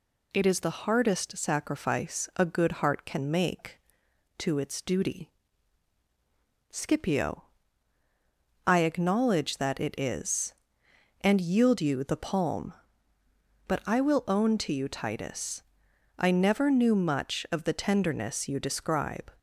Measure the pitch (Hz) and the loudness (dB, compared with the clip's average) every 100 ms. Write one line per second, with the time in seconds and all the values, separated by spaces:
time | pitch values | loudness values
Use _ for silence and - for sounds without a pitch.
0 | _ _ _ 190 190 180 165 - - 226 | _ _ _ 0 2 2 -2 -4 0 2
1 | 233 180 - - - 151 - 139 - 123 | 2 0 -4 -8 -2 -2 -2 -6 -2 -2
2 | 165 - - - 175 - 165 170 151 - | -4 -8 -8 0 0 2 0 2 0 0
3 | - - 139 165 175 - - - _ _ | -4 -4 0 0 0 -4 -14 -20 _ _
4 | _ _ _ - - 147 139 - - 185 | _ _ _ -6 -2 -2 -4 -8 -2 0
5 | 180 - 170 _ _ _ _ _ _ _ | 0 -4 -14 _ _ _ _ _ _ _
6 | _ _ _ _ _ _ _ - - 302 | _ _ _ _ _ _ _ -12 -2 -2
7 | 190 135 76 - _ _ _ _ _ _ | 2 0 0 -4 _ _ _ _ _ _
8 | _ _ _ _ _ _ - 180 165 170 | _ _ _ _ _ _ 2 4 4 2
9 | 175 208 254 175 135 - 135 135 151 - | 0 2 2 2 0 -4 -4 -2 -4 -2
10 | 135 85 - - - _ _ _ _ _ | -4 -4 -4 -4 -6 _ _ _ _ _
11 | _ _ 196 202 170 196 254 240 147 131 | _ _ 2 2 2 4 4 4 0 -2
12 | 143 156 - 196 165 101 - - _ _ | -2 -4 -2 -2 0 -2 -8 -14 _ _
13 | _ _ _ _ _ _ - 185 - 233 | _ _ _ _ _ _ -4 -4 0 0
14 | 277 294 - 196 220 220 - 139 139 - | 2 0 2 2 2 0 -2 -4 -4 -6
15 | 113 110 98 - - - _ _ _ _ | -6 -6 -8 -10 -10 -10 _ _ _ _
16 | _ - 185 180 190 214 285 262 240 208 | _ 0 2 4 4 4 4 4 6 4
17 | 175 139 - - - 165 165 156 - 202 | 2 0 -2 -8 -4 -2 -2 -2 0 2
18 | 180 120 107 - - 139 139 - - 156 | 2 -2 -4 -6 -4 -4 -4 -4 -2 -2
19 | 135 - - _ | -2 -8 -14 _